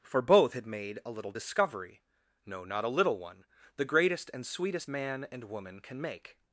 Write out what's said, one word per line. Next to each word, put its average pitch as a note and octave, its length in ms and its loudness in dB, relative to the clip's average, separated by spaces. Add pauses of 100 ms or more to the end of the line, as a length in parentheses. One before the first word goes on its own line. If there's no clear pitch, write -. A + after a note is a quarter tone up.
For - 200 2
both D3 340 8
had A2+ 140 -6
made G#2 380 -6
a A#2+ 60 -8
little G#2 220 -8
discovery, G#2 720 -2 (420)
no, F#2+ 200 -8
not G2+ 200 -2
a A#2 60 0
little C#3+ 280 2
one, F2+ 260 -14 (320)
the C#3+ 80 0
greatest E3 480 2
and B2+ 140 -8
sweetest F3+ 440 -4
man C#3 440 -4
and A#2+ 140 -10
woman G2 340 -10
can B2+ 220 -10
make. B2+ 380 -10 (120)